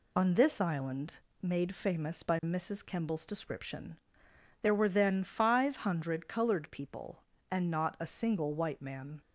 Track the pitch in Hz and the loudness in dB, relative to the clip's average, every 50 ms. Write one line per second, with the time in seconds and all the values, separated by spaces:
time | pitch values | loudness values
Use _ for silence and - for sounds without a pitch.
0 | _ _ _ 185 185 185 175 185 269 311 - - 196 170 156 139 135 135 131 135 | _ _ _ 2 4 4 6 6 6 6 4 0 0 0 0 -2 -2 -4 -4 -4
1 | 143 165 - - _ _ _ _ - 180 175 175 180 180 190 - - 202 180 160 | -6 -6 -10 -16 _ _ _ _ -2 0 2 2 0 0 -2 -2 -2 0 0 0
2 | 151 151 175 - - - 170 165 - 165 175 180 - - 202 202 - - - 175 | -2 -4 -6 -6 0 0 0 0 2 -2 -2 -2 -4 -4 -8 -8 -6 -6 -4 -4
3 | 165 151 160 160 - - 208 - - - - - - - - - - - - - | -2 -2 -4 -4 -4 -8 -10 -10 -8 -8 -8 -8 -6 -8 -8 -8 -10 -12 -14 -16
4 | _ _ _ _ - - - - - - _ _ - 208 208 208 214 208 180 202 | _ _ _ _ -20 -20 -20 -20 -20 -20 _ _ 2 2 4 4 2 4 6 4
5 | 202 196 190 190 185 - - - 220 220 240 247 262 285 269 - - 202 175 165 | 4 4 4 0 -2 -4 0 2 4 4 6 4 4 2 -2 -2 -2 0 0 0
6 | 156 165 165 160 - - - 226 226 233 208 165 151 - - - 143 - - - | 0 -2 -2 -2 -4 -6 -2 0 2 2 2 0 -2 -6 -10 -10 -10 -8 -8 -10
7 | 57 - - - _ _ _ _ _ _ 180 185 180 170 165 156 156 156 - - | -10 -10 -12 -16 _ _ _ _ _ _ -2 0 0 0 2 2 0 0 0 -4
8 | 165 - - - - 226 220 170 151 147 151 151 165 160 135 - 143 135 135 135 | -8 -6 -4 -2 0 0 0 2 0 -2 0 0 0 -2 -2 -4 -8 -8 -8 -8
9 | 131 143 151 147 _ _ | -10 -10 -12 -14 _ _